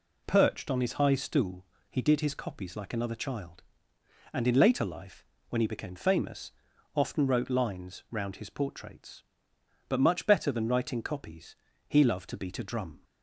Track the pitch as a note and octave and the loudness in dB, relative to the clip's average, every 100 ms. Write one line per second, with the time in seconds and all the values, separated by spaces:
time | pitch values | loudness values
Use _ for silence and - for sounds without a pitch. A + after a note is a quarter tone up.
0 | _ _ - G3 B2+ - - B2+ B2 - | _ _ 0 4 4 2 -4 0 0 2
1 | C#3+ C3+ - C#3+ F#2+ F#2 _ _ _ - | 2 2 2 0 0 -4 _ _ _ 0
2 | D3+ D3+ D3+ - - - F#2 G#2+ G2 A#2 | 2 2 0 -4 -10 -8 -8 -8 -4 -4
3 | A#2 A2+ - A#2 E2+ - _ _ _ _ | -2 -4 -4 -6 -8 -14 _ _ _ _
4 | _ _ - - A#2+ A#2+ G3 A#3+ G2+ E2 | _ _ -8 0 2 6 6 4 -4 -6
5 | F#2 - _ _ _ A#2 A2 G#2+ F#2+ F2+ | -12 -18 _ _ _ 0 0 -2 -8 -2
6 | F#3 F#3+ G2+ - - _ _ _ _ - | 0 0 -2 -8 -16 _ _ _ _ -2
7 | C#3 - C3+ B2 B2 B2+ A#2 F#2 F2+ - | 0 2 2 2 2 0 -2 -4 -10 -14
8 | _ A2+ G2+ - G2+ - C#3 - F#2 F2+ | _ -6 -6 -8 -12 -4 -6 -6 -16 -16
9 | - - _ _ _ _ _ _ _ C3 | -20 -20 _ _ _ _ _ _ _ 4
10 | C#3+ F3 - G3 - A#2 A2+ B2 - A#2+ | 4 4 4 4 4 0 2 0 0 -6
11 | - C#3+ - E2 - - _ _ _ D3 | -4 -8 -8 -16 -18 -20 _ _ _ 4
12 | C3 F#2 - G#2 F#2 - G#2 A#2 F2 D2 | 6 2 -6 -6 -6 -6 -6 -6 -6 -12
13 | _ _ | _ _